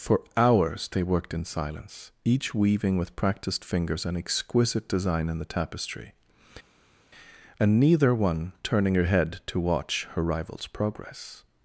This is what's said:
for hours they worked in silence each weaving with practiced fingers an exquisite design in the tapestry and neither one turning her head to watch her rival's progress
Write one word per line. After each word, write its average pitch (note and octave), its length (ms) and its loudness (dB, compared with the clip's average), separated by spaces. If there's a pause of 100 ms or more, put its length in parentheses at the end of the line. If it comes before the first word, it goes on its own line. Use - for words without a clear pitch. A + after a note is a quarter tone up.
for G#2+ 140 4 (140)
hours G#2+ 520 2
they F#2 160 -2
worked F2 280 0
in E2 140 -4
silence - 640 -8 (140)
each B2 300 0
weaving G2+ 420 2
with E2+ 180 -4
practiced - 480 -2
fingers E2+ 400 -2
an F2 140 -4
exquisite - 720 -2
design F2 420 0
in E2 80 -4
the D#2+ 80 -6
tapestry - 680 -8 (1500)
and G#2+ 180 6
neither D3 340 6
one F#2 420 0 (100)
turning G2 320 2
her F2+ 80 4
head E2+ 420 0
to - 140 -2
watch - 560 -2
her E2+ 80 0
rival's E2 420 -4
progress - 760 -8 (200)